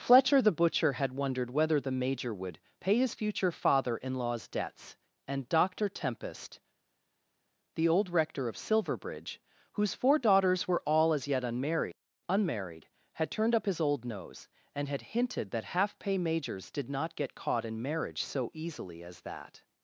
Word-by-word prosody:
Fletcher 260 +2 +8
the 215 - +6
butcher 165 -3 +3
had 135 0 -1
wondered 130 -2 -2
whether 155 +2 +3
the 135 -1 -4
major 130 -2 -1
would 90 -5 -7 0.2
pay 200 +4 +3
his 255 -1 +2
future 210 -5 0
father 135 -7 +2
in 130 0 -5
law's 120 -2 -3
debts; - - -6 0.3
and 135 -2 -4
Doctor 185 +5 +3
Tempest, 135 - -6 1.1
the 165 +1 +2
old 180 +3 +3
rector 155 -6 +1
of - - -7
Silverbridge, 220 0 -2 0.3
whose 210 -1 0
four 280 +4 +4
daughters 195 -4 +4
were 180 -1 +1
all 155 +1 +4
as 145 -2 -3
yet 135 -3 +1
unmarried 130 +7 -1 0.3
unmarried, 105 - -1 0.3
had 160 - -2
turned 225 +2 +2
up 225 - +2
his 190 -5 -1
old 145 -5 +1
nose, 105 -6 -8 0.3
and 145 0 -2
had 140 +9 -6
hinted 240 - -1
that 115 -1 -4
half 195 +4 +1
pay 195 -1 -1
majors 160 - -2
did 140 -5 -4
not 160 +4 -3
get 145 - -3
caught 115 -1 -1
in 110 0 -5
marriage 150 +6 -2
so 130 -4 -3
easily 145 - -7
as 90 0 -13
that. - - -10
155 Hz, 170 wpm, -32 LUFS, 125-190 Hz, 1.1 s, Fletcher